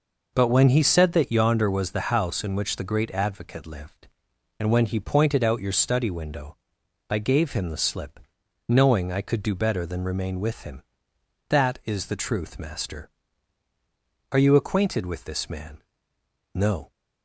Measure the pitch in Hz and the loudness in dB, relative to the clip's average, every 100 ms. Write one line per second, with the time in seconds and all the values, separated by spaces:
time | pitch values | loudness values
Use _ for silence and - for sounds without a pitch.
0 | _ _ _ - 123 127 135 143 - - | _ _ _ 0 4 6 6 6 4 4
1 | 180 175 139 113 113 113 107 95 92 95 | 4 2 2 2 2 2 2 0 -2 -4
2 | - 120 90 - 101 98 104 - 98 110 | -2 0 0 -4 -4 -4 -4 -6 -4 -2
3 | 113 95 104 101 92 85 78 73 73 _ | -2 -2 -4 -4 -12 -12 -10 -12 -14 _
4 | - _ _ _ _ _ 107 117 113 113 | -20 _ _ _ _ _ 2 2 2 -2
5 | - 143 151 143 113 110 98 - - 123 | 0 2 2 2 0 0 -2 -2 0 -2
6 | 117 85 78 76 71 - _ _ _ _ | -2 -4 -8 -8 -12 -16 _ _ _ _
7 | _ 110 107 139 165 107 90 78 - - | _ -4 2 0 2 -2 -4 -4 -4 -4
8 | 73 - - _ _ _ - 120 139 110 | -10 -14 -20 _ _ _ 2 4 4 4
9 | 90 90 - 110 107 92 110 95 85 90 | 0 -4 -4 -2 -2 0 -2 -2 -4 -4
10 | 92 95 95 92 107 - 80 67 _ _ | -2 -2 -4 -2 -4 -6 -12 -14 _ _
11 | _ _ _ _ _ 147 131 123 - 104 | _ _ _ _ _ 2 2 -2 -6 -4
12 | - 101 - 104 80 - 71 78 - 71 | -4 -6 -2 -4 -4 -10 -12 -10 -10 -10
13 | - _ _ _ _ _ _ _ _ _ | -14 _ _ _ _ _ _ _ _ _
14 | _ _ _ 135 139 143 - 190 202 - | _ _ _ 4 6 6 4 -2 0 -2
15 | 90 85 - 78 - 78 73 71 _ _ | -4 -8 -8 -10 -8 -10 -10 -16 _ _
16 | _ _ _ _ _ 92 104 87 76 _ | _ _ _ _ _ -2 0 -2 -8 _
17 | _ _ | _ _